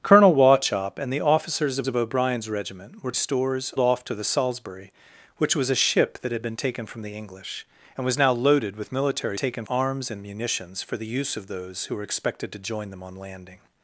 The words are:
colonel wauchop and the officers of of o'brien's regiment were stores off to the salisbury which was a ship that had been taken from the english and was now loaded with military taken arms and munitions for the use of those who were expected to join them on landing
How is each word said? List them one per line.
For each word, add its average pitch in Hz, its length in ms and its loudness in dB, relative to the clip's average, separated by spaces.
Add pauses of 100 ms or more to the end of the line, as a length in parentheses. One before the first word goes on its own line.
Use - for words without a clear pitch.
colonel 196 300 10
wauchop 131 640 6
and 127 160 -4
the 139 80 -2
officers 151 560 2
of 127 100 -2
of 123 100 -2
o'brien's 120 540 0
regiment 104 540 -8
were 127 100 -4
stores 131 640 -2
off 123 280 2
to 113 100 -4
the 104 80 -8
salisbury 101 720 -4 (440)
which - 180 0
was 131 140 0
a 131 60 4
ship - 440 2
that 120 120 -4
had 113 100 -4
been 113 140 -6
taken 120 320 -4
from 110 160 -12
the 104 100 -10
english 95 540 -14 (280)
and 131 80 -4
was 127 140 0
now 135 140 6
loaded 120 440 2
with 107 160 -8
military 131 460 -2
taken 117 340 -4
arms 131 440 -2
and 101 100 -10
munitions 101 600 -8
for - 140 -6
the 110 100 -8
use 127 300 -4
of 98 120 -10
those 92 380 -8
who 120 100 -4
were 104 60 -8
expected - 500 -6
to 101 80 -10
join 104 300 -6
them 92 120 -12
on 92 140 -12
landing 92 420 -14 (240)